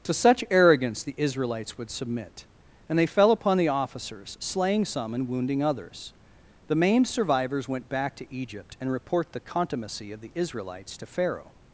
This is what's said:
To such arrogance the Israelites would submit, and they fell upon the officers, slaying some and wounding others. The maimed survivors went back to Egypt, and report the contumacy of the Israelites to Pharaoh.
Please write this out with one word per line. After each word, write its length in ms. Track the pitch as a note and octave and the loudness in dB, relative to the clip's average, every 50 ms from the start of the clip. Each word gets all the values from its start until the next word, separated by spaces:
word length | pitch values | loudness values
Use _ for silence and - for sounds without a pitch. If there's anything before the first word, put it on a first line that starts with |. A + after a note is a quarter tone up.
| _ | _
To 100 | - - | -2 -2
such 300 | - - A#3+ B3 - A3+ - | 6 6 6 6 6 2 2
arrogance 540 | F#3+ F#3 F3+ E3+ D#3 C3 B2+ A#2+ G#2+ - - | 6 8 10 10 8 8 4 -4 -4 -6 -10
the 120 | D3 C3 | -10 -4
Israelites 600 | - D3 C#3+ B2 C3+ C3 A#2+ A#2 A2+ G#2+ - - | -2 -2 -2 0 -2 -2 -2 -4 -6 -6 -10 -10
would 120 | - A#2+ G#2+ | -10 -10 -10
submit, 580 | - - C3 A#2+ A#2+ A#2 G#2 E2 - - - _ _ _ _ - - - - - | -8 -8 -6 -4 -4 -6 -6 -10 -16 -20 -20 _ _ _ _ -20 -20 -20 -6 -2
and 80 | D#3 | 2
they 80 | E3 E3 | 2 2
fell 280 | D#3+ - G#3 G3+ A3 | 2 4 6 6 6
upon 260 | A3+ - - G3+ F#3+ | 6 4 2 2 2
the 100 | F#3 F3 | 4 2
officers, 720 | D#3 C3+ C#3 C3+ - - B2+ - - A2+ G2 G2+ - - - | 2 0 -2 -4 -6 -8 -12 -12 -12 -14 -14 -16 -16 -14 -12
slaying 460 | - - - F#3+ F#3 F#3+ G3+ A3 G3+ | -10 -6 -2 0 0 2 2 0 0
some 280 | - - C#3 A#2 A2 A2+ | -2 -2 -6 -4 -4 -4
and 140 | B2 C3 | -4 -4
wounding 340 | A#2+ B2+ B2+ B2 C3 C#3 C#3 | -2 -2 -2 -2 -2 0 0
others. 520 | C#3+ D3+ C#3+ A2+ F2 E2 - - - - - - - - - - - - - - - | 0 0 0 -2 -8 -14 -16 -18 -18 -18 -20 -20 -20 -20 -20 -20 -20 -20 -20 -20 -4
The 80 | - D#3 | -2 0
maimed 320 | D#3+ E3+ F#3+ G#3+ B3 B3+ | 2 4 4 4 4 2
survivors 600 | - - B3+ G#3+ D#3+ C#3 C3 C3 B2+ C#3 C#3 A#2+ | 2 0 -2 2 2 2 2 2 -2 -2 -4 -2
went 220 | C3+ C3 C3 A#2+ - | -4 -6 -6 -6 -4
back 260 | C3 C3 C3+ C#3+ - | -4 -4 -4 -4 -6
to 160 | - - - B2+ | -10 -14 -10 -8
Egypt, 440 | B2+ B2+ A#2 G#2+ G2+ F#2 - - _ | -8 -8 -8 -10 -14 -14 -16 -14 _
and 120 | C3 C3 | -4 -4
report 420 | C3 B2 - - - F3 D#3 - - | -4 -4 -4 -2 -2 -2 -2 -4 -8
the 60 | - | -12
contumacy 720 | _ - - F3 F3 E3+ - B2 G#2+ G2+ - - A2 G2+ | _ -4 -2 -2 -2 -2 -4 -6 -6 -8 -12 -12 -12 -12
of 100 | G#2 G#2+ | -12 -14
the 100 | A2+ A2 - | -14 -12 -6
Israelites 600 | E3 F3+ D#3+ - A2+ F#2+ F#2 F2+ F#2 G2 - - | -6 -6 -4 -4 -8 -8 -8 -12 -12 -14 -16 -14
to 80 | - - | -14 -14
Pharaoh. 500 | - - - F3+ E3+ A#2+ D#2+ - - - - - - | -8 -4 -2 -2 -2 -2 -6 -10 -16 -20 -20 -20 -20